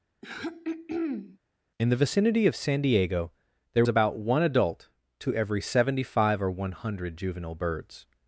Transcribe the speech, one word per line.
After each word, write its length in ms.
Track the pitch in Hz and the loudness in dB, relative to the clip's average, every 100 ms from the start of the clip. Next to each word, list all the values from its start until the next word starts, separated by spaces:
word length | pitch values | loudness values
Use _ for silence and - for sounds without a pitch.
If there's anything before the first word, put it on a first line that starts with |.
| _ _ - - 330 330 320 320 - 330 330 233 196 196 _ _ _ _ | _ _ -16 -10 -10 -8 -8 -8 -6 -4 -2 -4 -8 -20 _ _ _ _
In 100 | 117 | 2
the 60 | 123 | 2
vicinity 500 | 139 202 220 226 202 | 2 2 2 4 2
of 80 | |
San 280 | - - 143 | 0 -2 0
Diego 500 | 139 107 90 87 85 _ _ _ _ | 4 4 4 0 -4 _ _ _ _
there 120 | 120 120 | 2 4
about 300 | 113 107 110 | 4 2 0
one 240 | 104 135 | 0 2
adult 480 | 165 127 90 82 - _ _ _ | 2 2 0 -2 -16 _ _ _
to 140 | - | -4
every 280 | 110 104 104 | -2 0 -2
seventy 420 | - 127 120 135 | 0 2 2 -2
five 380 | 127 120 107 104 | -2 2 2 2
or 100 | 95 | -2
one 220 | 90 95 | -2 -6
hundred 420 | 92 113 98 90 82 | -6 -8 -6 -6 -6
juvenile 400 | 95 87 82 82 | -6 -6 -8 -4
birds. 500 | 87 80 - - _ _ | -4 -4 -8 -20 _ _